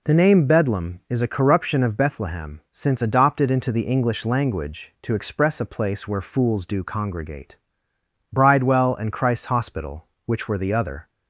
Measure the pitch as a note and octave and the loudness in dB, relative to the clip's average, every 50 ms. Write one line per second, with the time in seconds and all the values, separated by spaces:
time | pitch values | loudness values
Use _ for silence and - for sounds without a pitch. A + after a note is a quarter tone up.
0 | _ - D3+ E3 F3+ G3 G3+ F#3 D3 B2+ D#3 E3 D#3+ C3 G#2+ F#2 E2+ F2 F2 - | _ 2 4 4 6 6 6 6 6 6 4 4 4 2 0 -2 -4 -6 -8 -12
1 | _ _ B2 A#2 A#2+ A#2 - - C3+ C#3 D#3 F3 - - - C3+ B2+ A#2 G#2 G#2+ | _ _ -2 -2 -2 -2 0 0 4 4 4 4 2 0 0 2 2 0 2 0
2 | C3+ C#3+ - - G#2+ E2 E2+ E2+ D#2 D2+ D2 D2+ _ _ _ - - C#3+ C3+ - | 0 -2 0 -4 -6 -6 -6 -6 -8 -10 -12 -14 _ _ _ -4 -2 -2 0 0
3 | B2 A2 G#2 B2+ C3 D3 - - D3 B2 C3 C3 - C3 G#2+ A#2 G#2 D2+ B2+ C3 | -2 0 4 4 4 2 2 0 0 2 2 0 0 0 -2 -2 0 0 0 0
4 | A#2+ A#2 A2 - - A2+ B2 C3+ C#3+ C3+ G#2 E2+ D2 D2 D#2 - - _ _ _ | 2 0 -2 -2 -2 -2 -2 0 0 -2 -2 -4 -6 -6 -10 -14 -18 _ _ _
5 | - - A#2 G#2 - - - - D3 D#3 - - A2+ - - - A2+ G2+ G2+ - | -4 -4 -4 -2 -4 -6 0 0 0 0 2 -4 -8 -8 -4 -4 -2 -2 -2 -4
6 | - - G#2 G2 F#2 - - C3+ B2+ A#2 A2 G2+ F2 - G#2 G2 F2+ - - G#2+ | -6 -6 -6 -6 -6 -4 -2 0 2 2 0 -2 -2 -4 -4 -4 -4 -6 -6 -6
7 | G#2 G2+ F2 E2+ D#2 D#2 D2+ C#2 C#2 _ - _ _ _ _ _ _ _ _ _ | -6 -4 -6 -8 -8 -10 -12 -14 -14 _ -20 _ _ _ _ _ _ _ _ _
8 | _ _ _ _ _ _ - B2 C3+ C#3 C#3 C#3 B2+ B2+ C3 B2+ B2+ B2+ B2+ - | _ _ _ _ _ _ 0 4 4 6 6 4 4 2 2 2 2 0 0 -2
9 | A2 A2 - - - B2+ A#2+ - - - B2+ A#2+ A2+ - _ D#2+ D2 C#2+ C#2+ D#2 | -6 -6 -4 -2 0 0 0 -2 -4 -4 -4 -4 -4 -4 _ -8 -8 -8 -12 -14
10 | _ _ _ _ _ - A#2 - - - G#2 F#2 F#2+ F#2+ G#2 A2+ G2 E2+ C#2 D2 | _ _ _ _ _ -4 -4 -4 -2 -4 -4 -2 -2 -2 -2 -2 -2 -4 -8 -12
11 | - _ _ _ _ | -14 _ _ _ _